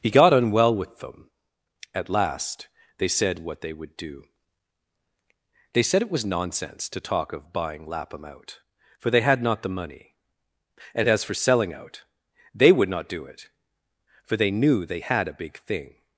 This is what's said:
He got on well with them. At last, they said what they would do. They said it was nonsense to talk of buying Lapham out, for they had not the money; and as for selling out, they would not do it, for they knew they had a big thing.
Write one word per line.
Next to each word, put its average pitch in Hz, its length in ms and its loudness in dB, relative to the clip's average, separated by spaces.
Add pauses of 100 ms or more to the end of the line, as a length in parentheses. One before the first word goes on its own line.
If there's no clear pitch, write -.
He 120 80 -2
got 151 240 8
on 123 160 4
well 113 240 4
with 95 260 -6
them. - 300 -16 (640)
At 95 160 -6
last, 92 580 -4 (300)
they 95 100 -2
said 90 320 0
what 82 220 -10
they 80 100 -8
would 78 240 -14
do. 71 280 -14 (1500)
They 120 100 2
said 190 180 2
it 226 100 -4
was 131 140 -4
nonsense 87 640 -6
to - 100 -10
talk 85 340 -4
of 76 200 -14
buying 78 320 -6
Lapham 78 400 -10
out, 69 340 -20 (400)
for 120 120 -2
they 120 100 4
had 127 220 2
not 117 180 0
the - 80 -6
money; 87 460 -10 (800)
and 113 120 0
as 110 160 4
for 101 120 -8
selling 117 360 2
out, - 320 -16 (500)
they 127 180 8
would 117 180 4
not 87 180 -6
do 80 180 -8
it, - 240 -20 (760)
for 113 100 -2
they 101 160 0
knew 110 340 2
they 85 160 -8
had 101 280 -2
a 78 60 -8
big - 240 -12
thing. 76 380 -8 (220)